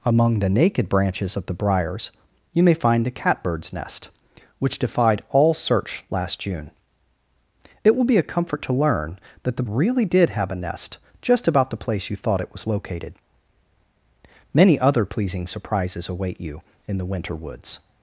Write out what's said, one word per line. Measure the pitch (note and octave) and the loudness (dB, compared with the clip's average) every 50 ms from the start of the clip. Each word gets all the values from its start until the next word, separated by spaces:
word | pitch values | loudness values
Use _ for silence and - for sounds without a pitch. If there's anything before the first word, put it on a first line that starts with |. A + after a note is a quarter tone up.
| _ | _
Among | A#2+ A#2 A#2 A#2 A#2 A#2 G#2+ | 2 4 4 4 4 2 2
the | G2 F#2+ | 2 2
naked | F#2+ A2+ D#3 G3+ - - G#2 F#2 | 4 4 4 4 2 0 -2 2
branches | G2 F#2+ G2 F#2+ F#2 - G2+ F2+ - | 2 2 2 2 0 -2 -4 -4 -4
of | G2+ F2+ | -6 -6
the | - F2 | -6 -6
briars | - G#2 G2+ G2 F#2 E2+ E2 F2+ - - - _ _ _ _ _ _ _ _ _ | -2 0 0 2 2 0 -2 -4 -6 -8 -10 _ _ _ _ _ _ _ _ _
you | E3 F3+ | 4 4
may | F3+ D#3+ | 4 4
find | - - A#2 A#2 A#2 A2+ | 4 2 2 2 2 0
the | B2 | -2
Catbird's | B2 - - F#3 D#3+ - - F#2 E2+ D#2+ - - | -6 -2 0 0 0 0 -2 -4 -4 -4 -6 -8
nest | - F2+ - - - - - - _ _ _ _ _ - - _ _ | -8 -8 -8 -8 -10 -12 -12 -14 _ _ _ _ _ -20 -20 _ _
which | _ C3+ C3+ - - | _ -2 -2 0 -2
defied | C3+ A2+ - B2+ A#2+ A2+ G#2+ G#2 - _ | -4 -2 0 4 4 4 4 2 -2 _
all | - C3+ D3 D#3+ D#3 | 2 4 4 4 2
search | - - - B2 G2+ - - - - - _ | 0 0 2 0 0 0 -4 -14 -14 -8 _
last | F#2+ F#2 F2+ E2 - - | -4 -4 -2 -4 -6 -6
June. | - G2+ F#2 D#2+ D#2 D2+ _ _ _ _ _ _ _ _ _ _ _ _ _ _ _ _ _ _ _ - _ _ _ | -6 -6 -6 -6 -8 -12 _ _ _ _ _ _ _ _ _ _ _ _ _ _ _ _ _ _ _ -20 _ _ _
It | A3 A3+ | 2 4
will | B3 B3 | 4 2
be | A#3 B3 | 4 4
a | F#3+ D3+ | 2 2
comfort | - - F3 F3 - - - - | 2 -2 -4 -2 -2 -4 -6 -4
to | - B2 | -4 -2
learn | C3 D3 D3+ A#2 D#2+ D2+ D#2 F#2 - _ - - - _ | 0 2 2 0 0 -2 -6 -8 -12 _ -20 -20 -6 _
that | B2+ B2 | -4 -4
the | - B2+ G#2+ | -4 -6 -2
really | G#2 A#2 D#3+ A#3 B3+ B3+ A3+ | 0 0 0 2 2 0 0
did | F3 - F#3 F3+ C3 | 2 4 4 4 4
have | - G#2+ G2 F2+ | 2 -2 -2 -2
a | F#2 | -4
nest | F#2 F2+ E2+ - - - - - _ _ _ _ _ | -6 -6 -6 -6 -8 -10 -12 -12 _ _ _ _ _
just | - - A#3+ A#3 - E3+ | 0 0 0 2 2 2
about | D3 C#3 C3 - | 2 2 0 0
the | - | -4
place | A2 - - A2 G2 - - | -6 -4 -4 -4 -4 -4 -6
you | G2+ | -8
thought | - - A#2 G2+ F2+ | -4 -2 -2 -2 -2
it | F#2 - | -2 -6
was | - - - | -10 -8 -4
located. | A2+ G#2+ G2 - - F2+ E2+ E2 D2+ - _ _ _ _ _ _ _ _ _ _ _ _ _ _ _ _ _ _ _ _ _ - _ _ - _ _ | -2 -2 -2 -4 -6 -8 -8 -8 -12 -14 _ _ _ _ _ _ _ _ _ _ _ _ _ _ _ _ _ _ _ _ _ -20 _ _ -20 _ _
Many | - C#3 F#3+ G3+ D3+ - | 4 6 6 6 6 4
other | - C#3 C#3+ B2 G#2 | 4 2 4 2 0
pleasing | - - A#2 G2+ F#2 F2+ F2+ F2+ | 0 -2 -4 -2 -2 -2 -4 -4
surprises | F2+ - G2+ - - A2 G2 F#2 F2+ - F#2+ E2+ - | -6 -8 -8 -6 -4 -2 -2 -2 -2 -4 -6 -6 -6
await | F2+ F2+ F#2+ F#2 - - | -4 -4 -4 -4 -4 -6
you | - D#2+ D2 E2 _ _ _ _ _ | -8 -10 -10 -12 _ _ _ _ _
in | - G2 F#2+ | -6 -6 -4
the | F#2 | -4
winter | F2+ G2 F2+ E2 - E2+ | -4 -6 -6 -6 -6 -8
woods. | D#2 D#2+ D2 A#1+ - - - - - _ _ _ _ | -8 -8 -10 -12 -8 -6 -6 -6 -6 _ _ _ _